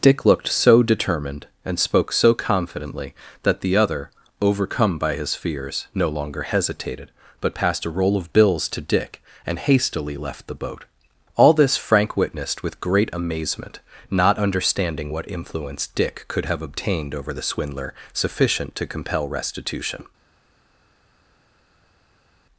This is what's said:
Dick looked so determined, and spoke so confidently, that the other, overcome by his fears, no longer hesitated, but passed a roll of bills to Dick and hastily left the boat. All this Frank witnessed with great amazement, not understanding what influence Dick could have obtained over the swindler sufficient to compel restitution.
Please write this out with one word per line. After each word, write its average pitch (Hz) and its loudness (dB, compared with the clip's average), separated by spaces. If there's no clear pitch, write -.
Dick 135 6
looked 98 6
so 120 6
determined, 80 -2
and 92 -4
spoke - 2
so 117 4
confidently, 76 -4
that - 2
the 92 2
other, 80 0
overcome 101 2
by 76 0
his 76 -4
fears, 69 -6
no 87 2
longer 73 -4
hesitated, - -4
but 92 -2
passed 90 -2
a 87 -2
roll 95 2
of 87 -6
bills 101 4
to - -6
Dick - -2
and 85 -4
hastily 78 0
left 71 -8
the - -8
boat. - -8
All 143 8
this 147 4
Frank 107 2
witnessed - -2
with - -6
great 98 0
amazement, 82 -6
not 95 4
understanding 87 -2
what 80 -6
influence 76 -6
Dick - -4
could 85 -4
have 78 -4
obtained 76 -4
over 73 -8
the 67 -8
swindler 69 -6
sufficient - -2
to - -4
compel 78 -4
restitution. - -8